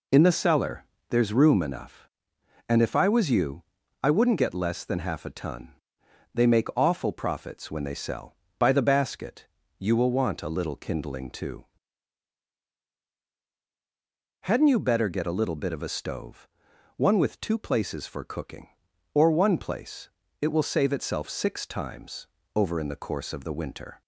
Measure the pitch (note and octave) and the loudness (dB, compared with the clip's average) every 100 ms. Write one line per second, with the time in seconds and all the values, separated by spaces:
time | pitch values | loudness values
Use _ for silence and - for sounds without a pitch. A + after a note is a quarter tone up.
0 | _ C#3 F3 E3 F3 D3+ D#2+ - _ _ | _ 6 6 4 2 2 0 -6 _ _
1 | _ A#2+ G#2 A2 D#3 G#2+ D2+ B1 A#1+ - | _ 0 2 6 6 6 0 -6 -12 -20
2 | _ _ _ _ _ _ - A#2 A2+ C#3+ | _ _ _ _ _ _ 0 2 4 2
3 | F#3+ A#3 D#3+ A2 D2 D#2 _ _ _ _ | 2 2 2 2 2 -6 _ _ _ _
4 | C#3 D#3+ A#3+ F3+ A#2+ F#2 F2 E2+ - G2+ | 0 4 2 2 0 0 -2 -4 -4 -4
5 | F2+ D#2+ D#2 - E2+ A#1+ B1 _ _ _ | -2 -4 -8 -8 -8 -8 -12 _ _ _
6 | _ _ _ A#2 A#2+ A#2 - - D3+ F3+ | _ _ _ 2 4 4 2 0 0 0
7 | A2+ - F2+ D2 - - - D#2 C#2+ C#2 | -4 -2 -4 -4 -8 -14 -8 -6 -4 -6
8 | - A#1+ G1+ _ _ _ B2 C3+ B2+ C#3 | -6 -8 -10 _ _ _ 2 4 2 2
9 | C3 - - - _ _ _ _ F#2+ A#2 | 0 -6 -12 -14 _ _ _ _ 0 2
10 | B2 B2+ B2 E2 D#2+ E2 E2 C#2+ - E2 | 2 0 -2 -2 -4 -2 -4 -6 -4 -4
11 | D2 C2 C2 - D2 A#1 - _ _ _ | -4 -8 -10 -8 -8 -8 -16 _ _ _
12 | _ _ _ _ _ _ _ _ _ _ | _ _ _ _ _ _ _ _ _ _
13 | _ _ _ _ _ _ _ _ _ _ | _ _ _ _ _ _ _ _ _ _
14 | _ _ _ _ - A#3+ D4+ A#3+ B2 A2+ | _ _ _ _ -2 4 4 4 2 2
15 | G#2+ F#2 F2 F#2 G#2+ D#2+ F2+ D#2 D2+ - | 0 -2 -2 -2 -2 -2 -4 -4 -6 -6
16 | - B1+ A1+ - _ _ _ _ _ - | -6 -8 -10 -18 _ _ _ _ _ 0
17 | C#3+ G#3+ C3+ - - A3 - B2 G#2 D#2+ | 2 4 0 -2 -4 -4 0 -2 -2 -6
18 | - D2 - - - - - _ _ _ | -8 -10 -8 -10 -10 -14 -18 _ _ _
19 | _ D3 E3 D#3 G#3 E3 - B1 - - | _ 2 4 4 2 2 -2 -8 -8 -16
20 | - _ _ _ D3+ D#3 C#3+ D#3+ C#3 C3+ | -18 _ _ _ -2 -2 0 0 0 0
21 | - D#2+ D2 - G3+ - - - C2+ A1+ | -2 -4 -4 -4 -4 -4 -8 -6 -6 -8
22 | A1 - - _ _ A2 F#2 E2+ D2 C#2+ | -14 -16 -18 _ _ 0 0 0 -2 -6
23 | - D2 - D2 C2+ D2+ D2+ - - - | -4 -6 -4 -8 -6 -6 -6 -8 -14 -16